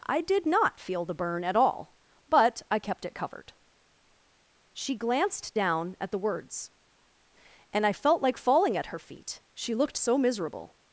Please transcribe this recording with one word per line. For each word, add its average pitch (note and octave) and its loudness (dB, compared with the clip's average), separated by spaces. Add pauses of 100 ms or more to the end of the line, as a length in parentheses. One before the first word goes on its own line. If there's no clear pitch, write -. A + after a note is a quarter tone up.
I D4 0
did F#4+ 0
not F#4+ 2
feel F3 -4
the F3 -6
burn E3+ -4
at F3+ -2
all, - 2 (340)
but A#3+ 4
I G#3 0
kept - -6
it - -8
covered. - -10 (1200)
She - -6
glanced B3 -2
down F3+ 0
at F#3+ -8
the G3+ -4
words; F3+ -6 (1000)
and G#3+ 0
I G#3 2
felt D#4 2
like C4 0
falling C#4 2
at D3 -4
her D#3+ -10
feet, - -14 (140)
she - -6
looked C#4+ 0
so B3 0
miserable. G#3 -2 (180)